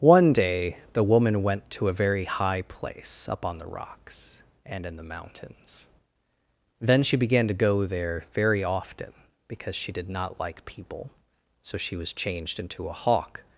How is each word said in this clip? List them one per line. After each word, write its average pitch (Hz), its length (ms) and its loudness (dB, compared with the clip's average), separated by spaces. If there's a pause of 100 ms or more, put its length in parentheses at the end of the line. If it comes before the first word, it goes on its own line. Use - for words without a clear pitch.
One 165 320 10
day 90 440 2 (160)
the 113 100 2
woman 107 400 4
went 101 260 -2
to - 180 -2
a 92 60 2
very 98 320 0
high 95 380 -2
place - 680 -8
up 104 160 -6
on 85 140 -6
the 82 80 -12
rocks, - 760 -16 (240)
and 95 200 -10
in 85 100 -10
the 80 80 -14
mountains. - 880 -16 (920)
Then 127 240 4
she 143 140 2
began 120 320 4
to 107 40 0
go 101 320 2
there 87 380 -4 (100)
very 107 300 0
often - 480 -6 (380)
because - 260 -10
she - 160 -6
did 92 180 -8
not 92 300 -6
like 85 260 -8
people, - 460 -14 (500)
so - 160 -8
she - 200 -6
was 85 160 -8
changed 87 480 -6
into 87 260 -10
a 82 60 -8
hawk. - 480 0 (160)